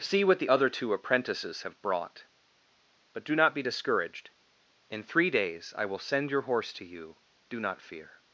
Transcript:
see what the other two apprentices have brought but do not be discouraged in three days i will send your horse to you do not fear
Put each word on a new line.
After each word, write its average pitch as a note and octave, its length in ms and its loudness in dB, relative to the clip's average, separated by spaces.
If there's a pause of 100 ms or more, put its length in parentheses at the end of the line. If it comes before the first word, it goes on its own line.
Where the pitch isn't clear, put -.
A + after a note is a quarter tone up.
see G3 220 2
what F#3 160 6
the D3+ 100 0
other C3 220 6
two A#2+ 240 -2
apprentices G2+ 680 0
have F2+ 200 -12
brought F2+ 440 -4 (880)
but A2 100 -8
do D3+ 100 -2
not D#3 200 4
be C#3+ 80 -2
discouraged A2+ 680 -2 (640)
in G#2+ 120 -8
three E3+ 280 2
days F2+ 460 -2
i G#2+ 80 -2
will G2 140 -4
send C#3+ 320 -2
your C#3 120 0
horse A#2+ 300 -2
to - 120 -14
you E2 300 -14 (340)
do A#2 120 -6
not F#2+ 200 -4
fear D#2+ 400 -16 (120)